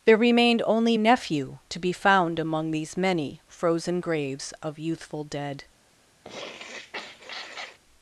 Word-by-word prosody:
There 220 0 +9
remained 240 0 +5
only 230 +2 +3
nephew 195 - +1
to - - -8
be 180 0 -2
found 180 -3 +3
among 160 0 -3
these 155 0 -5
many 170 -5 -2
frozen 175 0 -2
graves 150 -5 -5
of 155 -1 -9
youthful 155 -1 -7
dead. 145 -2 -9
165 Hz, 110 wpm, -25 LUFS, 155-195 Hz, -, There